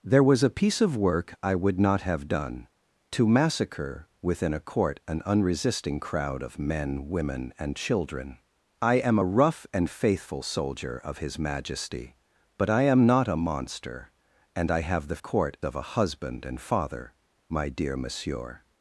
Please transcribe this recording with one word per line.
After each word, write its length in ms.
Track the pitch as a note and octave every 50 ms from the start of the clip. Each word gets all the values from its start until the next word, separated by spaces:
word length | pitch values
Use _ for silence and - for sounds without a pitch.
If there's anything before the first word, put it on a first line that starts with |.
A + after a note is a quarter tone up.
| -
There 200 | F#2+ B2 C3+ C#3
was 180 | C3 C#3 A#2
a 80 | C#3 B2+
piece 320 | - - G3 G#3 - -
of 160 | A3+ F#3+ C#3
work 380 | G#2+ G2+ F#2 E2 E2+ F2 - - _ -
I 100 | G2 G2
would 260 | F2 F2+ G2 F#2 F2+
not 220 | G2+ G2 G2 G2
have 260 | - F#2 F2 D2 C#2+
done, 400 | D2+ F#2+ D2+ D2 B1+ A#1+ B1+ B1 _ _ _ _ _ _ _ _ _
to 160 | - - A#2
massacre 800 | G#2+ A2+ B2+ D#3 D#3+ - - G#2 - - - D2+ C#2 C2+ C#2 D#2+ _ _ _
within 320 | - F2 E2+ - F#2 D#2+
a 80 | D2+ D2+
court 400 | - - - A#2+ F#2+ D2+ C#2+ - _
an 140 | - D#2+ E2 -
unresisting 720 | F#2+ G#2 G#2 G2+ F2+ F2 E2 - E2 - - - - C#2+ D2
crowd 420 | - - - D#2+ C#2+ C#2+ C2+ C2
of 160 | A#1+ A#1+ -
men, 500 | - D2 D2 D#2+ D#2 D2 C#2 C#2 C#2 C#2
women 460 | D2+ F#2 F2 D#2 C#2+ C2+ C2 B1+ B1 - -
and 160 | D#2 C#2+ C#2
children. 640 | - - - B2+ G2 D#2+ C#2 D2+ C2 C2 C2+ C2 _ _ _ _ _ _ _ _ _
I 140 | A2+ A#2 B2
am 240 | B2+ B2 B2 A2+
a 80 | G#2 F#2+
rough 420 | F2+ G2 A#2 C#3+ E3 D#3 - - - -
and 180 | F#2+ F2 E2+
faithful 500 | - - - A2 G2 - - - D#2 C#2
soldier 600 | C2 - - G2+ D2+ C#2 C2+ - - C2 B1 A#1+ -
of 140 | D2 D#2
His 200 | - D#2 C#2+ -
Majesty, 760 | - D#2 D2 C#2+ C#2 - - C2 - - - - A#1+ B1 B1+ _ _ _ _ _ _ _ _ _
but 120 | - G2+ F#2+
I 140 | G#2+ A#2 C3+
am 240 | C#3+ C3 B2+ B2
not 200 | A#2 B2 C3 B2+
a 80 | G#2+ E2+
monster, 800 | D#2 E2+ E2 D2+ C#2 C2 - - - - A#1+ B1 B1+ B1+ - _ _ _ _ _ _ _ _ _
and 160 | F2+ E2+ D#2+
I 100 | E2+ E2
have 280 | D#2 D#2+ F#2 E2 D2 D2
the 80 | D#2+
court 400 | - - - - A2 E2 C#2+ - _
of 140 | - C#2+ C2+
a 120 | C#2+ C#2 -
husband 580 | - A#2 G#2+ E2+ D2 _ - C2 B1+ A#1+ A#1+
and 120 | C2 B1+ B1+
father, 540 | - - B2 G2+ D#2 C#2 - A#1 B1 A#1+ _ _ _ _ _ _ _ _
my 180 | E2 D#2 D2+ D2
dear 300 | C2+ - E2 C#2 C2+ C2+
monsieur. 640 | B1+ A#1+ - - - D#2+ C#2 A#1+ A#1+ A#1+ A#1+ - _ _ _ _